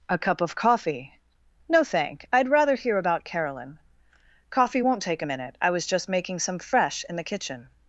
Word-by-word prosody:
"A 180 - +2
cup 175 -1 -1
of 170 -1 -1
coffee?" 160 - +1 0.6
"No, 330 -1 +7
thank. 145 - -3
I'd 255 +1 +5
rather 295 -1 +5
hear 235 -4 -1
about 175 -3 0
Carolyn." 145 -4 -6 0.7
"Coffee 255 0 +2
won't 250 -4 +1
take 170 -3 -3
a - - -3
minute. 130 -4 -6
I 175 - +5
was 175 -2 -2
just 185 0 -1
making 180 -1 -2
some 180 +1 -1
fresh 250 +8 +1
in 175 - -9
the 170 - -5
kitchen." 135 -11 -8
180 Hz, 190 wpm, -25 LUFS, 160-240 Hz, 0.7 s, No